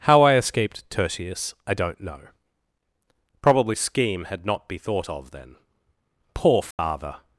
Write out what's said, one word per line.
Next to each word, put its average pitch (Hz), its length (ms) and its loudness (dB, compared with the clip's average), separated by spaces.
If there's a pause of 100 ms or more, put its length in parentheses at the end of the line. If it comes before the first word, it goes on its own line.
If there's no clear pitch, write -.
How 147 180 8
I 143 100 6
escaped - 560 -2
Tertius - 640 -6 (140)
I 101 80 -2
don't 87 260 -4
know. 76 200 -12 (1200)
Probably 131 340 4
scheme 101 500 -4
had 92 220 -10
not 104 200 -4
be 92 120 -12
thought 98 280 -6
of 69 220 -12
then. 64 280 -20 (760)
Poor 131 300 2
father! 76 560 -6 (200)